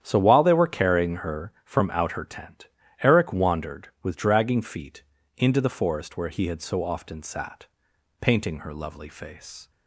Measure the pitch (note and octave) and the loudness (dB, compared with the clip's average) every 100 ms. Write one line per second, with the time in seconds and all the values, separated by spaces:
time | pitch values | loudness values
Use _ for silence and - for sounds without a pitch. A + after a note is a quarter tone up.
0 | - G#2+ G2 C3 E3+ E3+ E3+ - F#2 F2 | 0 4 6 6 6 4 2 2 2 4
1 | F2 E2+ F2 D2+ F#2 _ _ - F#2 E2+ | 2 -2 -6 -6 -10 _ _ 0 0 0
2 | E2+ - D#2+ - D#2+ _ - _ _ _ | -2 -4 -10 -14 -18 _ -20 _ _ _
3 | C3+ E3+ E3+ F#2 F#2 E2+ D2+ C#2+ - _ | 4 4 4 0 2 0 -4 -12 -18 _
4 | F#2+ E2+ G#2 G#2+ A2+ B2 - - C#2 - | -8 -2 2 4 2 -2 -4 -12 -14 -20
5 | _ _ _ - C3 C3+ B2+ - F2+ D2+ | _ _ _ 0 2 2 -2 -2 -2 -2
6 | - - E2+ F2+ F2 E2 - F#2 E2+ E2 | -8 -8 -8 -4 -4 -4 -6 -4 -4 -6
7 | - E2 - - - - - _ _ _ | -8 -14 -10 -10 -12 -14 -20 _ _ _
8 | _ _ - A2+ F#2 D2+ D#2 D2+ D#2 D#2 | _ _ 0 0 -2 -8 -10 -10 -10 -12
9 | D#2 - D#2 D2+ - - - _ | -18 -16 -16 -16 -18 -20 -20 _